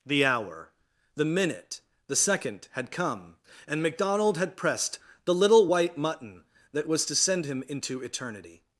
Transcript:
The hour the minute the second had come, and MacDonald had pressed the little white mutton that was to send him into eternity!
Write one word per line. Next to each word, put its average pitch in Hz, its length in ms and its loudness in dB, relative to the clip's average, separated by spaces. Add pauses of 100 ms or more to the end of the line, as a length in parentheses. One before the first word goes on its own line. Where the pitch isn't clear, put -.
The 143 200 2
hour 98 460 -2 (440)
the 151 100 0
minute 160 560 -2 (240)
the 139 100 -4
second 135 560 -2
had 127 180 -8
come, 104 460 -6 (320)
and 151 140 -2
MacDonald 196 560 0
had 175 180 -2
pressed - 420 -2 (280)
the 180 80 2
little 202 340 8
white 175 320 0
mutton 127 460 -6 (280)
that 151 160 -4
was 156 200 0
to 147 100 -4
send 185 300 0
him 131 220 -6
into 131 340 -8
eternity! 101 640 -12 (140)